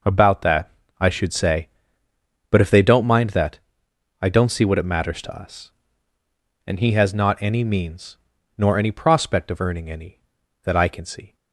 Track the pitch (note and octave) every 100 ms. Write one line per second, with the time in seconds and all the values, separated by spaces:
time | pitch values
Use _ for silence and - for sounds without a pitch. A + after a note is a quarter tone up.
0 | G#2 F#2+ G#2 G2 F2 D#2 - _ _ _
1 | F#2+ - F2+ - F2 D#2+ E2 _ _ _
2 | _ _ _ _ _ G#2 G2+ G2+ G2 B2
3 | A#2+ A#2 A2+ F#2 D#2 - _ _ _ _
4 | _ _ F#2+ A2+ A#2+ - G#2 F#2 F2 E2+
5 | E2 E2+ - - G2+ - - _ _ _
6 | _ _ _ _ _ _ - F#2+ A#2 G#2+
7 | G2+ G#2 G2+ G#2 G#2 A#2 A#2 G2+ E2 E2+
8 | - - _ _ _ - G2+ G2+ G#2+ -
9 | D#3+ D#3+ - F#2+ - - F#2 E2+ D#2+ D#2+
10 | E2 _ _ _ _ _ - F2 F2 -
11 | F2 - - _ _